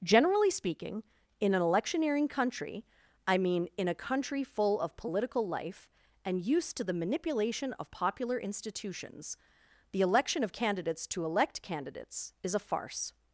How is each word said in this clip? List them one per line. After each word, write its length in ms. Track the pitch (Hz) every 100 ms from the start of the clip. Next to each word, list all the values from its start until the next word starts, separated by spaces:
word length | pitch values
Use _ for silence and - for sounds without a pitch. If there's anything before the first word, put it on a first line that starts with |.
Generally 460 | 170 220 330 403 415
speaking, 540 | - 185 156 175 208 - _ _ _
in 140 | 202
an 80 | 190
electioneering 640 | 170 185 - 339 311 294 294
country 580 | - 247 - - 190 - _ _ _ -
(I 100 | 190
mean 300 | 185 175 175 -
in 100 | 180
a 80 |
country 480 | 170 - 262 262 277
full 380 | 262 - 208 208
of 160 | 165 -
political 500 | 165 180 247 254 202
life, 400 | 139 151 - - _ _ _
and 180 | 185 185
used 320 | 180 330 - -
to 60 |
the 100 | 185
manipulation 800 | 175 165 294 320 254 220 226 269
of 200 | - -
popular 460 | - 185 - 240 254
institutions), 960 | 196 202 220 - 202 175 - - - - _ _ _ _ _
the 80 | 190
election 420 | 185 220 262 -
of 120 | 214
candidates 520 | - 233 185 160 160 -
to 180 | - 160
elect 360 | 175 302 -
candidates 680 | - 160 135 - - - - _
is 120 | 180
a 60 | 202
farce. 520 | - 160 - - - _ _